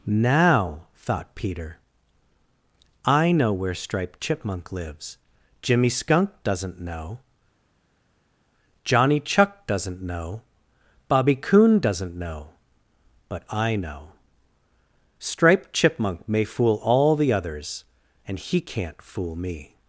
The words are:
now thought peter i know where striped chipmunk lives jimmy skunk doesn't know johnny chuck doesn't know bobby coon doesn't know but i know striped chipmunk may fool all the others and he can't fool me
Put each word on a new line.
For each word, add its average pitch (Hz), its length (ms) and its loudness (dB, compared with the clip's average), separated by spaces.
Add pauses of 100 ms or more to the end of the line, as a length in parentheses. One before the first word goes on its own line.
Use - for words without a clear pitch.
now 110 800 2 (120)
thought - 360 -6
peter 82 440 -8 (1300)
i 151 260 2
know 131 220 4
where 92 220 -2
striped - 440 -6
chipmunk 95 520 -6
lives 80 460 -10 (440)
jimmy 123 280 2
skunk 165 420 0 (120)
doesn't 90 380 -4
know 85 380 -10 (1700)
johnny 135 360 2
chuck - 460 0
doesn't 92 360 -4
know 87 400 -8 (680)
bobby 135 260 2
coon 214 440 6
doesn't 92 380 -2
know 80 340 -10 (760)
but 90 200 -10
i 110 280 -2
know 78 380 -10 (1040)
striped - 540 2
chipmunk 107 540 0
may 107 180 0
fool 113 380 0
all 139 320 4
the 147 180 2
others 82 520 -6 (420)
and 95 120 -6
he 175 220 -2
can't 87 400 -8
fool 87 340 -8
me 85 400 -8 (140)